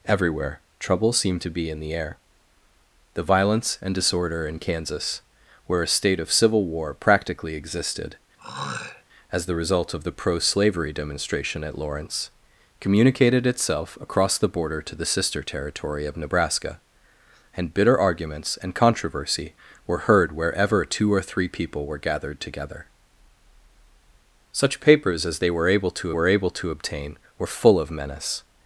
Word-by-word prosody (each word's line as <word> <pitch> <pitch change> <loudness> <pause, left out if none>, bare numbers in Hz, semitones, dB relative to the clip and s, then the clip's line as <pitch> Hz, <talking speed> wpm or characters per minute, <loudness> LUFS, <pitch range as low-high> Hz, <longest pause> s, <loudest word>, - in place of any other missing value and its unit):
Everywhere 90 -7 0 0.2
trouble 110 +2 +1
seemed 95 -7 +2
to 90 - -5
be 80 0 -4
in 80 -1 -8
the 80 0 -8
air. 80 -2 -5 1.0
The - - -3
violence 100 +4 +3
and 95 0 -4
disorder 90 -3 0
in 80 +1 -8
Kansas, 80 -3 -4 0.5
where 90 -2 0
a 80 - -3
state 95 0 +3
of 80 - -8
civil 110 -3 +5
war 80 -2 -6
practically 80 -1 +2
existed, 75 - -6 1.2
as - - -2
the 90 - -3
result 85 +1 0
of - - -7
the - - -4
pro 85 -1 -2
slavery 90 -4 +2
demonstration 75 -1 -5
at - - -8
Lawrence, 75 +1 -5 0.5
communicated 125 +4 +5
itself 125 0 -1
across 95 +1 +1
the - - +3
border 80 -4 -4
to - - -11
the - - -6
sister - - +1
territory 75 0 -6
of 75 - -9
Nebraska, 75 -4 -1 0.8
and 85 -3 -5
bitter 110 +7 +5
arguments 80 -5 -1
and 90 -1 -6
controversy 115 +1 +1 0.3
were - - -4
heard - - +6
wherever 80 +1 +1
two 105 -1 +1
or 95 - +3
three 95 -1 -2
people 75 -4 -6
were - - -8
gathered - - -4
together. - - -10 1.6
Such 135 -1 +1
papers 145 - +6
as 80 -2 -3
they 85 +1 +1
were 85 0 +1
able 95 -2 +3
to 90 - -5
were 85 +2 +2
able 95 -2 +3
to 90 - -5
obtain 75 -1 -7 0.2
were - - -3
full - - +6
of - - -5
menace. 70 -3 -5
85 Hz, 155 wpm, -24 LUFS, 80-100 Hz, 1.6 s, heard